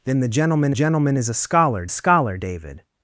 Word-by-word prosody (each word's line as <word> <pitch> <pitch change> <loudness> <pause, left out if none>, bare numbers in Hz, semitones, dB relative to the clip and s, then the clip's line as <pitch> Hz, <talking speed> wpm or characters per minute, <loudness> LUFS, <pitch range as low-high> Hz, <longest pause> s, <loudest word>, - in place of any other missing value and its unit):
"Then 130 +1 -1
the 125 - -1
gentleman 150 +2 0
gentleman 145 -1 0
is 120 -3 -2
a - - -5
scholar 125 - +1
scholar, 150 - +1
David?" 85 -7 -12
135 Hz, 180 wpm, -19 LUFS, 110-155 Hz, -, scholar